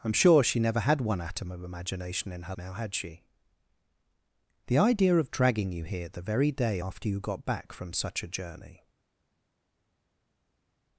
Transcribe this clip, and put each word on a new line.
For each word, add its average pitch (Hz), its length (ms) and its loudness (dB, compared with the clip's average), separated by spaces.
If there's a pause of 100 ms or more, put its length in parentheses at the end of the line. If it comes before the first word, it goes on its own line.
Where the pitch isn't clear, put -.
I'm 110 100 0
sure 160 300 8
she - 160 2
never 113 200 2
had 139 220 2
one 107 200 0
atom 87 300 -6
of 90 120 -8
imagination 90 680 -6
in 87 120 -8
her 90 120 -6
now 92 180 -10
had 107 200 -6
she? 80 320 -10 (1400)
The 123 120 2
idea 190 380 4
of 156 140 2
dragging 107 420 2
you 85 120 -4
here 85 240 -6
the - 140 -10
very 123 300 0
day 113 280 0
after 95 320 -4
you 101 100 -2
got 98 260 -6
back - 280 -6
from 87 200 -10
such - 300 -4
a - 40 -12
journey." 82 560 -12 (2250)